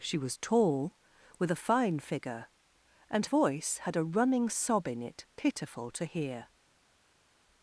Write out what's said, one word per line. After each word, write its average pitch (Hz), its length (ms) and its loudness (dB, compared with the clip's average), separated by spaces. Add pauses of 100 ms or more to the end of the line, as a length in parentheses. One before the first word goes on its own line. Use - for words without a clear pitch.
She - 160 -2
was 135 200 -2
tall, 170 600 2 (400)
with 175 140 0
a 170 120 0
fine 220 360 2
figure, 127 500 -8 (600)
and - 180 0
voice 156 540 2
had 175 180 -4
a 165 80 2
running 240 460 2
sob 214 360 0
in 120 160 -6
it - 240 -12 (120)
pitiful 131 540 -4
to - 120 -6
hear. 135 460 -6 (1120)